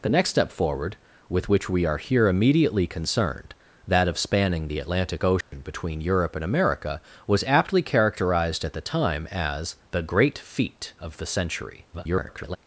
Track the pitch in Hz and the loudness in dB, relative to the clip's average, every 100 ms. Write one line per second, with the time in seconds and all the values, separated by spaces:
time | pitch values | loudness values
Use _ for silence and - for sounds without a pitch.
0 | - 151 180 - 92 - 82 69 82 - | 2 2 2 2 0 0 -2 0 -6 -8
1 | _ - _ 90 - 101 - 90 82 76 | _ -20 _ -2 2 2 2 0 0 -2
2 | - 127 107 92 117 156 156 104 87 - | 0 2 4 4 4 4 4 2 -2 -2
3 | 82 - 90 - - - _ _ - 90 | -2 0 -2 -4 -14 -20 _ _ 0 2
4 | 90 82 - 101 98 85 78 76 73 90 | 2 0 0 2 2 0 -2 -6 -2 -2
5 | 92 82 92 92 - 69 69 - 85 78 | -2 0 2 2 0 -12 -12 -8 -6 -4
6 | 80 95 85 85 80 143 160 73 80 71 | 0 0 0 -4 -2 0 0 -2 -6 -8
7 | - - - 101 - 147 175 190 - 131 | -12 -14 0 0 4 2 4 -2 2 2
8 | 110 - 92 85 85 80 80 80 - 165 | 2 2 0 2 0 -2 -6 -6 -6 -2
9 | 120 76 80 95 78 71 82 - _ 90 | 0 -2 -4 -4 -4 -4 -8 -12 _ -6
10 | 82 90 143 - - - 120 _ - - | 0 2 2 0 -10 -4 -4 _ -16 -12
11 | 82 - - - 87 - 52 - - 85 | -14 -10 -6 -4 -4 -6 -10 -16 -16 -12
12 | 85 90 - - - - | -2 -2 -2 -12 -10 -10